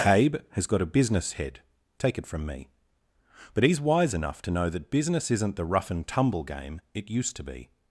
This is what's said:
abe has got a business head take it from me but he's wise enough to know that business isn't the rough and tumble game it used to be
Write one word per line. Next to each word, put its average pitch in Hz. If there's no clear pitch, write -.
abe 117
has -
got 101
a 90
business 110
head 69
take -
it 85
from 78
me 67
but 104
he's 147
wise 151
enough 78
to -
know 87
that 82
business 156
isn't 104
the 87
rough 90
and 85
tumble 117
game 71
it 104
used 120
to 73
be 64